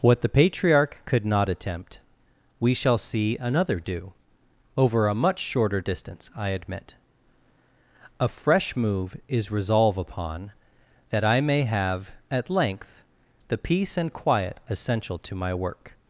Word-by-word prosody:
What 120 Hz, 0 st, +6 dB
the -, -, +1 dB
patriarch 150 Hz, -1 st, +4 dB
could 120 Hz, -7 st, +1 dB
not 100 Hz, -1 st, +3 dB
attempt, 90 Hz, -1 st, -6 dB, 0.6 s
we 120 Hz, +2 st, +3 dB
shall 125 Hz, -1 st, +3 dB
see 110 Hz, +2 st, 0 dB
another 130 Hz, -, 0 dB
do, 90 Hz, +2 st, -8 dB, 0.6 s
over 115 Hz, -5 st, +4 dB
a 105 Hz, -, +1 dB
much 180 Hz, -, +2 dB
shorter 110 Hz, -, 0 dB
distance, 95 Hz, -1 st, -6 dB
I 100 Hz, -3 st, -3 dB
admit. 95 Hz, -2 st, -8 dB, 1.3 s
A -, -, +3 dB
fresh -, -, +2 dB
move 100 Hz, -5 st, -2 dB
is 115 Hz, -6 st, -2 dB
resolve 105 Hz, 0 st, +3 dB
upon, 85 Hz, +3 st, -7 dB, 0.6 s
that 110 Hz, -1 st, 0 dB
I 110 Hz, +4 st, +5 dB
may 145 Hz, 0 st, +2 dB
have, 95 Hz, -5 st, -2 dB, 0.2 s
at 125 Hz, 0 st, -2 dB
length, 175 Hz, -, -2 dB, 0.4 s
the -, -, -1 dB
peace 185 Hz, +3 st, 0 dB
and 165 Hz, -2 st, -1 dB
quiet -, -, 0 dB
essential 110 Hz, -7 st, -2 dB
to -, -, -10 dB
my 90 Hz, -1 st, -3 dB
work. 90 Hz, 0 st, -7 dB
110 Hz, 140 wpm, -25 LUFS, 95-130 Hz, 1.3 s, What